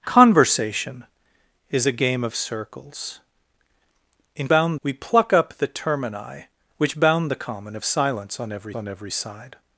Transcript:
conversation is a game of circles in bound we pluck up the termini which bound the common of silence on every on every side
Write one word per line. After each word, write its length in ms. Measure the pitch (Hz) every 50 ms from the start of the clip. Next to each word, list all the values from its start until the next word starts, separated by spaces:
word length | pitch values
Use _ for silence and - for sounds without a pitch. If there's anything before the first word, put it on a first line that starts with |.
| -
conversation 1000 | - - 247 247 233 202 160 131 - - - 113 107 101 - - 135 123 127 - _ _ _ _ _ _ _ _ _ _ _ _ _
is 160 | - 131 120
a 60 | 139
game 320 | 120 117 139 127 127 127 120
of 120 | 113 -
circles 840 | - - - 117 110 110 _ - 131 135 143 - - - - - - _ _ _ _ _ _ _ _ _ _ _ _ _ _ _ _ _ _ _ _ _ _ _
in 120 | - 139 -
bound 300 | 160 156 160 170 165 143
we 120 | - 143 135
pluck 400 | _ - - - 233 214 - 202
up 240 | 175 160 - -
the 100 | _ 143
termini 800 | - _ - - 165 151 139 131 113 107 101 110 123 139 151 - _ _ _ _ _ _
which 220 | _ 151 143 - 151
bound 300 | 156 156 160 165 165 147
the 60 | 135
common 400 | - - - 110 101 101 104 107
of 100 | 110 -
silence 560 | - - 156 139 139 127 104 101 104 - -
on 120 | 120 107
every 240 | 104 101 101 107 101
on 120 | 117 104
every 240 | 101 98 95 104 101
side 440 | - - - 110 104 107 120 131 - _ _ _ _